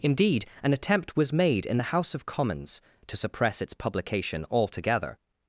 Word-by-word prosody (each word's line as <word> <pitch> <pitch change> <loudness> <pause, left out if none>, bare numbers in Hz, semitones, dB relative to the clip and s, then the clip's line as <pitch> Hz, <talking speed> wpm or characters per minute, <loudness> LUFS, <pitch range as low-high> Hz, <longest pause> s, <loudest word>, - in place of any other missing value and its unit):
Indeed, 145 - +3 0.2
an 140 +1 +4
attempt 185 +6 +1
was 150 -3 +3
made 155 - +3
in 120 - 0
the 120 +2 -1
House 175 0 +2
of 150 - -8
Commons 70 0 -2 0.3
to - - -6
suppress - - +1
its - - -3
publication 80 0 -3
altogether. 115 -4 0
140 Hz, 165 wpm, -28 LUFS, 115-170 Hz, 0.3 s, an